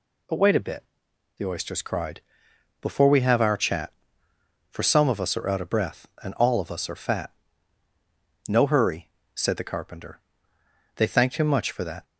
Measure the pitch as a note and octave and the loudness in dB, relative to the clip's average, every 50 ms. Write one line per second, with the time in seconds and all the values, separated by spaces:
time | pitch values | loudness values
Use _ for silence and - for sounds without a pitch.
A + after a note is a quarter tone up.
0 | _ _ _ _ _ _ E3 D#3 G3 G3+ F3+ C3+ G2 - D#2+ - _ _ _ _ | _ _ _ _ _ _ 0 4 4 4 4 4 0 0 -8 -8 _ _ _ _
1 | _ _ _ _ _ _ _ _ G2+ F#2+ F2+ E2 - - F#2 - - - - F2+ | _ _ _ _ _ _ _ _ -4 -4 -4 -4 -6 -6 -8 -8 -6 -4 -4 -4
2 | E2+ D#2 D#2+ - _ _ _ _ _ _ _ _ _ _ _ _ - - - - | -4 -6 -8 -12 _ _ _ _ _ _ _ _ _ _ _ _ -6 -6 4 6
3 | C#3+ C#3 D3 C3+ B2 B2+ B2 A#2 A#2 G#2+ G#2+ - - - F#2+ D#2+ D2+ - _ _ | 6 6 6 4 4 4 4 4 4 2 2 0 0 -2 -2 -2 -4 -8 _ _
4 | _ _ _ _ _ _ _ _ _ _ _ _ _ _ _ - - - - D3+ | _ _ _ _ _ _ _ _ _ _ _ _ _ _ _ -4 -2 -2 0 0
5 | D3+ C#3 A2 G2 F#2+ - - - - G2 G2 F#2 F2+ - - A2 F#2+ E2 - - | 0 -2 -2 -2 -4 -6 -6 -4 -4 -4 -4 -4 -4 -4 -2 -4 -4 -4 -8 -16
6 | - _ _ - - G2 - - A#2+ B2+ B2 G#2 F2 - F2 - - - E2+ - | -20 _ _ -12 -12 -12 -2 0 0 2 2 -2 -2 -4 -8 -8 -8 -10 -10 -8
7 | - - A2+ F#2+ D#2 - _ _ _ _ _ _ _ _ _ _ _ _ _ _ | -4 -4 -4 -4 -4 -10 _ _ _ _ _ _ _ _ _ _ _ _ _ _
8 | _ _ _ _ _ _ _ _ _ - G#2 A2+ C#3 C3 D3+ C#3 A#2 F#2+ D#2+ F2 | _ _ _ _ _ _ _ _ _ 0 2 2 4 4 4 2 2 2 0 -4
9 | - _ _ _ _ _ _ - - - F#2 - F#2 - - E2+ E2 - E2+ E2 | -12 _ _ _ _ _ _ -4 -2 -2 -2 -2 -4 -6 -6 -8 -8 -10 -14 -14
10 | E2+ - - _ _ _ _ _ _ _ _ _ _ _ _ _ _ _ _ - | -14 -16 -16 _ _ _ _ _ _ _ _ _ _ _ _ _ _ _ _ 0
11 | A2+ G#2 - D3 C3 B2+ - - D#3 D3+ D3 A#2+ - - - - F#2 E2 D#2+ F2 | 0 2 4 2 2 2 2 0 0 2 2 0 0 -2 -4 -4 -6 -6 -6 -10
12 | - _ _ | -14 _ _